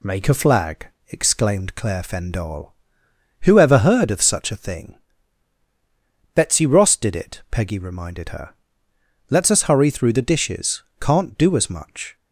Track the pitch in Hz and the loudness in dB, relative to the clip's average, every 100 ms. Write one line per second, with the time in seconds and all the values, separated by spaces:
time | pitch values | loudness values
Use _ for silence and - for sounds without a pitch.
0 | 101 98 - 135 147 117 80 78 - _ | -6 -4 0 2 4 2 0 -10 -18 _
1 | _ - - - 107 101 92 - 110 92 | _ -6 -4 0 -2 -2 -8 -8 -6 -6
2 | 90 92 87 90 82 73 - _ _ _ | -8 -8 -6 -8 -8 -10 -14 _ _ _
3 | _ _ _ _ - 208 151 135 131 247 | _ _ _ _ 4 6 8 6 6 2
4 | 170 101 - - - 110 - 85 - _ | 0 0 -2 -2 -8 -10 -10 -12 -14 _
5 | _ _ _ _ _ _ _ _ _ _ | _ _ _ _ _ _ _ _ _ _
6 | _ _ _ - 156 - 156 160 208 - | _ _ _ -2 0 0 4 6 4 2
7 | 110 87 - - - - 98 101 90 90 | -2 -4 -10 -16 -6 -4 -4 -6 -8 -12
8 | 87 87 82 - 67 _ _ _ _ _ | -12 -12 -12 -12 -14 _ _ _ _ _
9 | _ _ _ 151 - 208 - 139 147 - | _ _ _ 0 2 0 2 2 2 2
10 | 120 113 123 165 - 90 - - _ _ | 0 0 -2 -2 -2 -6 -8 -8 _ _
11 | - 160 190 - 165 151 - 85 - - | 0 0 0 0 0 2 -2 -8 -14 -16
12 | - _ _ | -16 _ _